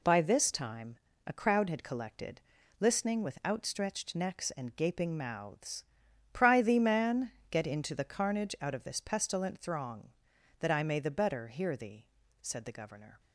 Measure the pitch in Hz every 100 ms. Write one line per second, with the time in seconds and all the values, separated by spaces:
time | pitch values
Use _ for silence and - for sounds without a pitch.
0 | - 175 160 262 - - 123 113 113 117
1 | _ _ - - 220 202 196 151 - 123
2 | 110 - - - _ _ _ _ 214 233
3 | 226 226 180 - - 214 - - 196 -
4 | - 170 185 180 - - 123 - 165 180
5 | 170 160 127 110 101 - - - _ _
6 | _ _ _ - 247 254 226 240 226 220
7 | 226 240 254 - _ 165 156 151 147 147
8 | 139 - 202 208 208 - 143 135 - -
9 | - 214 - 190 185 - - 160 127 110
10 | - _ _ _ _ _ 160 151 156 151
11 | 147 139 208 135 113 127 185 131 107 107
12 | _ _ _ _ - 123 110 117 110 104
13 | 107 107 _